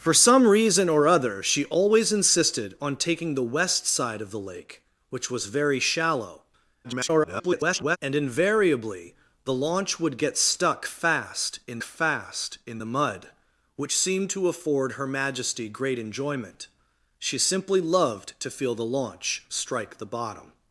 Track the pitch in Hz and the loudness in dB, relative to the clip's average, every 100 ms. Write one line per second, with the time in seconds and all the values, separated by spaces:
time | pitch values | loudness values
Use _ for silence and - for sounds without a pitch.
0 | 165 156 240 262 240 208 226 180 180 151 | 6 6 8 8 8 6 6 4 4 4
1 | 147 175 123 98 - 143 143 160 202 220 | 6 4 2 -4 -2 -2 0 2 4 4
2 | 208 208 - 175 151 - 101 - 143 135 | 4 2 4 4 2 0 -8 -6 -6 -4
3 | 170 165 165 135 117 139 180 - - - | -2 -2 -2 -2 -2 -2 0 0 0 -2
4 | 123 107 101 104 98 90 - - _ _ | -2 -6 -8 -10 -10 -14 -16 -20 _ _
5 | _ 127 - 123 101 135 147 135 - 165 | _ -8 -6 -6 -4 -2 0 0 0 0
6 | 165 143 98 78 _ _ _ _ 123 123 | 0 -2 -4 -16 _ _ _ _ -8 -6
7 | 127 160 151 214 180 - 156 185 139 175 | 2 2 2 -2 -2 0 0 0 -2 -2
8 | 139 143 143 120 190 220 190 131 110 92 | 0 0 0 2 2 4 2 2 -2 -10
9 | 85 _ _ _ - 127 151 180 196 - | -14 _ _ _ -4 -2 0 -2 -2 -2
10 | 160 123 147 - - - 175 - - - | -2 0 -2 0 -2 2 0 0 -8 -2
11 | 170 151 101 - - - - 117 - - | 0 0 -2 -6 -6 -8 -12 -12 -12 -2
12 | 160 135 92 - - - - 113 110 131 | -2 -2 -6 -10 -10 -12 -14 -10 -6 -2
13 | 139 95 - _ _ _ _ - 143 - | -2 -4 -14 _ _ _ _ -8 -4 0
14 | 185 190 190 196 180 160 156 139 131 120 | 0 0 -2 0 -2 0 0 0 0 -4
15 | 135 135 139 127 117 - 110 107 135 123 | -4 -2 -2 -2 -6 -6 -8 -4 -4 -2
16 | 110 104 143 143 95 - - _ _ _ | -6 -6 -4 -4 -8 -16 -20 _ _ _
17 | _ _ - 135 - 190 190 190 165 185 | _ _ -6 -2 0 0 2 0 4 4
18 | 147 101 - - 131 - 127 113 113 135 | 4 0 -12 -12 -12 -4 -4 -2 -2 -2
19 | 120 90 - - _ - - 127 101 - | -4 -6 -6 -6 _ -8 -4 -6 -6 -12
20 | 104 117 117 92 - _ _ | -10 -6 -8 -10 -20 _ _